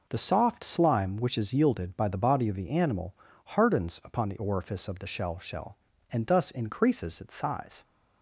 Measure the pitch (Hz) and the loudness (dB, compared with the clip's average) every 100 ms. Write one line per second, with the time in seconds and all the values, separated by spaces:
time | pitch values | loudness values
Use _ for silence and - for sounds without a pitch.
0 | _ - - 190 233 - - - 170 117 | _ -4 2 4 2 0 -2 4 4 4
1 | 95 101 123 - 104 135 151 110 90 - | 2 -2 -2 0 0 4 4 2 -4 -2
2 | 104 92 117 139 110 95 92 156 170 98 | 0 2 2 4 2 -2 -2 0 0 0
3 | 87 _ - - - - 226 151 85 - | -6 _ -20 -20 -4 2 4 4 0 -6
4 | - - 104 92 101 98 - 95 - 90 | -6 -2 -2 -2 -2 -2 -2 -8 -6 -8
5 | 92 - 90 87 - 82 - - _ _ | -8 -4 -4 -4 -8 -10 -10 -16 _ _
6 | _ 117 113 180 - 131 110 - 247 - | _ -4 2 2 2 -4 -6 2 2 2
7 | 85 - - - 147 127 - - - _ | -6 -8 -10 -6 -4 -6 -10 -18 -18 _
8 | _ _ | _ _